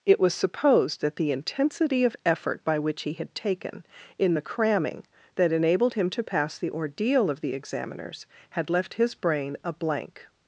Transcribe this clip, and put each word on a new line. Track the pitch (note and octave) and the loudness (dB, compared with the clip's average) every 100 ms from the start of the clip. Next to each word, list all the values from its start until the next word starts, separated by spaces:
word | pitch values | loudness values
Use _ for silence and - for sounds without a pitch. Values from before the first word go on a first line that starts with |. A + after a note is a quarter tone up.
It | - F#3 | 4 4
was | F#3 | 4
supposed | - F#3 - D4 A3 C#3 - | 2 -4 2 4 4 2 -2
that | D3+ - | -4 -2
the | D3+ | -2
intensity | C3+ - - D4 - D#4+ B3+ | -2 -4 -2 -2 0 0 2
of | B3 - | 0 0
effort | F3 D#3+ - - | 0 0 -2 -4
by | - D#3 | -2 0
which | D3+ D3+ | -2 -4
he | D3+ | -6
had | E3 D#3 | -6 -8
taken | - G#3+ F#3+ - - - - - - | -6 -4 -4 -6 -12 -18 -20 -20 0
in | F#3 | 2
the | D#3+ | 2
cramming | - - A3 G3+ C#3+ - - _ _ | -2 0 2 2 0 -6 -18 _ _
that | - E3+ | 0 2
enabled | D#3+ D#3+ F#3 A#3+ | 4 4 4 2
him | A3+ F#3 | 2 -2
to | G#3 | -2
pass | A3 E3+ D3+ - | -2 0 -2 -4
the | E3 | -6
ordeal | E3 D#3 - A3 C#4 F#3+ | -4 -6 -2 0 2 2
of | C#3+ | 0
the | C#3+ | -4
Examiners | C3+ - B2+ A#2 - - - - - - | -6 -6 -8 -6 -8 -12 -14 -20 -20 -8
had | - D#3+ | -6 0
left | F3 F3+ | 0 -2
his | - A#3 | 0 -2
brain | - F3 D3+ C#3 C#3+ | 0 -2 0 -2 -4
a | F3+ | -6
blank. | D#3 D#3+ C#3+ - - - _ | -4 -2 -2 -4 -16 -20 _